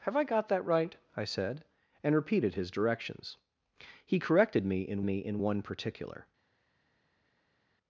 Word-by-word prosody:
"Have - - -3
I 295 - +5
got 220 -6 +1
that 195 -2 +1
right?" 165 -1 +2 0.2
I 105 - -3
said, 105 +8 -4 0.4
and 150 +1 +4
repeated 180 - +2
his 90 -2 -4
directions. 115 +4 -2 0.7
He 185 - +2
corrected 175 - +5
me 95 -1 0
in 100 +1 -4
me 100 -1 0
in 105 +1 -4
one 100 0 0
particular. - - -8
115 Hz, 145 wpm, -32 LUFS, -, 0.7 s, I